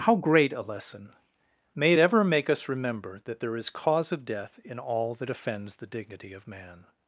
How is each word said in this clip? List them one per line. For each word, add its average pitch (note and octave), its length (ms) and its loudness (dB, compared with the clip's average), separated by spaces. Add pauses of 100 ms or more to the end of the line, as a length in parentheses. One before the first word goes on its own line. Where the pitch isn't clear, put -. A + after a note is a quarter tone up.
How A#3 140 6
great D#3 360 4
a A#2+ 120 -8
lesson! G2+ 460 -10 (640)
May D3+ 180 4
it E3+ 80 8
ever F#3 240 6
make D#3 260 4
us - 200 0
remember A2+ 560 -4
that A#2 160 -10
there A#2 160 -2
is A2+ 120 -4
cause D#3+ 440 0
of C#3 120 -8
death A2 400 -8
in B2 140 -12
all A#2 380 -2
that C3+ 140 -6
offends G#2 440 -6
the G#2+ 160 -14
dignity G2+ 420 -12
of F#2+ 140 -16
man. F#2 420 -16 (180)